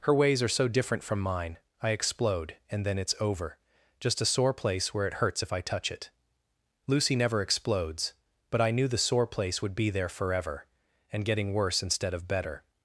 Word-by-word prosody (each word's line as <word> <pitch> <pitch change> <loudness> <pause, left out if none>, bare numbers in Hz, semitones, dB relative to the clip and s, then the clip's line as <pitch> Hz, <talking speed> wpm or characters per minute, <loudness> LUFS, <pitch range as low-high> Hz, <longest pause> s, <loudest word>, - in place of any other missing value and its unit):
Her 145 - +5
ways 140 -3 +5
are 115 - +2
so 130 +3 +4
different 120 -1 0
from 110 - -2
mine; 90 -4 -3 0.2
I 110 - +1
explode 100 -6 0
and 105 -1 -4
then 100 -1 0
it's 95 -1 +1
over 100 -4 -3 0.4
just 120 -3 +1
a 110 - 0
sore 130 +3 +4
place 95 -7 -1
where 100 -2 0
it - - -6
hurts - - +1
if - - -7
I - - -1
touch - - -3
it. - - -11 0.8
Lucy 140 0 +4
never 120 -3 +2
explodes, 80 -4 0 0.4
but 120 - +2
I 115 -1 +4
knew 130 +4 +2
the 125 -3 -1
sore 120 +2 +4
place 95 -4 -2
would 105 -3 -3
be 110 +1 +1
there 95 -3 -2
forever, 90 -3 -3 0.4
and 105 0 -3
getting 105 -3 0
worse 100 -4 +2
instead 95 0 0
of 90 0 -6
better. 95 -1 -4
105 Hz, 200 wpm, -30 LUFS, 95-120 Hz, 0.8 s, Her